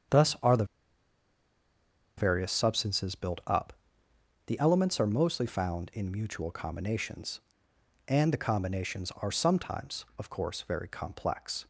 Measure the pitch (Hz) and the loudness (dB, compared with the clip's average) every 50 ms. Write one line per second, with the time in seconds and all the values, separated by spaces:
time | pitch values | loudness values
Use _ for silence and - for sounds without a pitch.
0 | _ _ - 139 156 - - - - 123 127 117 104 - _ _ _ _ _ _ | _ _ 8 8 8 6 2 2 4 4 6 6 4 -2 _ _ _ _ _ _
1 | _ _ _ _ _ _ _ _ _ _ _ _ _ _ _ _ _ _ _ _ | _ _ _ _ _ _ _ _ _ _ _ _ _ _ _ _ _ _ _ _
2 | _ _ _ - 107 95 90 87 92 - - - - 113 104 - - 104 98 - | _ _ _ 2 2 4 4 2 0 -2 0 2 2 2 2 2 -2 -2 -2 -2
3 | - 92 - - - 92 85 - - - 95 - - - - _ _ _ _ _ | -4 -4 -6 -4 -4 -4 -4 -4 -2 0 0 0 0 -4 -18 _ _ _ _ _
4 | _ _ _ _ _ _ _ _ _ - 120 - 143 160 175 185 190 185 - - | _ _ _ _ _ _ _ _ _ -4 0 2 4 4 6 4 2 0 2 0
5 | 110 104 104 127 165 170 - - - 120 - 98 92 90 87 85 85 - - 110 | 2 2 4 2 2 0 0 -2 -4 -2 0 -2 -2 0 -2 -4 -6 -6 -6 -6
6 | 101 92 92 104 110 101 - - 85 82 - - - 80 78 85 87 107 113 107 | -4 -4 -4 -4 -4 -6 -6 -6 -6 -6 -6 -6 -8 -6 -6 -4 -2 -2 -2 -2
7 | - - - - - - - - _ _ _ _ _ _ _ _ _ _ _ _ | -4 -8 -10 -10 -10 -10 -10 -12 _ _ _ _ _ _ _ _ _ _ _ _
8 | _ - 131 143 151 160 147 - - - 110 101 92 92 95 95 92 - - - | _ 0 2 4 4 4 2 0 0 0 0 0 0 -2 -2 -2 -4 -4 -6 -6
9 | 92 - - - - 101 - - - 165 185 180 - - - - 135 139 - - | -8 -8 -6 -4 -4 -4 -2 2 4 4 4 4 0 -4 -6 -6 -6 -10 -12 -14
10 | - _ _ - - - - - 85 85 - - - - 87 80 - 90 - - | -14 _ _ -12 -10 -8 -4 -4 -4 -4 -4 -8 -6 -4 -4 -4 -4 -8 -8 -8
11 | 85 82 82 - - 87 - - _ - - - - | -8 -8 -10 -4 -2 -2 -2 -2 _ -10 -10 -10 -8